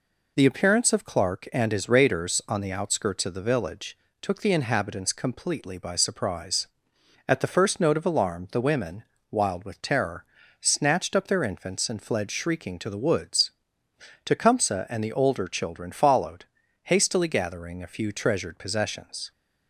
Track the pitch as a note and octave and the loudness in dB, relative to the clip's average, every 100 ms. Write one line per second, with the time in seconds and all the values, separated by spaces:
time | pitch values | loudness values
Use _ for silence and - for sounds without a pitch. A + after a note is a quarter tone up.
0 | _ _ _ - C3+ - G3 A3 - G#3+ | _ _ _ 4 4 6 4 4 4 0
1 | - B2+ F#2 F#2 - C3 A2 G#2+ G#2 B2 | 0 0 2 -2 -6 -2 0 0 4 6
2 | C3+ F2+ F2 - - G2+ G2 F#2+ G2+ - | 6 2 -2 -4 -2 -4 -4 -6 -4 -2
3 | G#2 F#2 G2 F2+ G#2 B2+ F2 D#2+ - - | -2 -2 -6 -4 0 0 -2 -8 -14 -16
4 | _ _ - G3 G#3+ F3 A#2 A2+ G#2 G2+ | _ _ -6 -2 2 2 2 0 0 -4
5 | F#2+ - C3 - - C#3 - F#2 F2 F2 | -6 -4 -6 -4 -6 -6 -8 -10 -8 -2
6 | - - G#2 E2+ F2 - - _ _ _ | -4 -2 -4 -4 -4 -6 -6 _ _ _
7 | _ _ - C3+ - - G3 - E3 D3+ | _ _ -2 0 2 2 2 2 0 2
8 | F3+ D3 F#2+ E2+ F#2 B2 B2 D3+ E2+ G2+ | 0 0 0 -2 -4 -2 0 0 -4 -10
9 | - _ _ G#2+ G2+ F2 F#2+ - - C#3 | -18 _ _ 0 0 -2 -10 -14 -2 -2
10 | F2 E2+ _ _ _ _ - - D3 F3 | -2 -8 _ _ _ _ -2 2 2 2
11 | - G3 - F#3+ B2 F2 F#2+ F#2+ - A2 | 2 -2 0 -2 0 -4 -8 -6 -6 -6
12 | - A2 G2+ - E3+ E3 - F2 A2+ G2+ | -2 -2 -2 -4 -4 -4 -6 -8 -8 -4
13 | D3 A#2 E2+ - - _ _ _ _ _ | 0 0 0 0 0 _ _ _ _ _
14 | - - - C#3+ A3+ B3 - F#2+ - A#2 | -20 -18 -2 4 6 4 0 -2 -2 -4
15 | A2 - C3+ B2 F#2 - F2 E2+ F2 - | -2 2 2 2 -4 -4 -6 -6 -12 4
16 | D3 B2 D#2+ F2 - _ _ _ - F#3 | 6 6 2 -10 -20 _ _ _ 0 2
17 | - F#3+ E3+ B2 F2 F2 E2+ F2+ F2+ - | 2 0 0 0 -2 -8 -10 -10 -10 -6
18 | G#2+ - C3 G2 F2+ - F#2+ G#2+ G#2 - | -6 0 0 0 -4 -12 -6 -2 -2 -4
19 | - - - _ _ _ | -14 -14 -14 _ _ _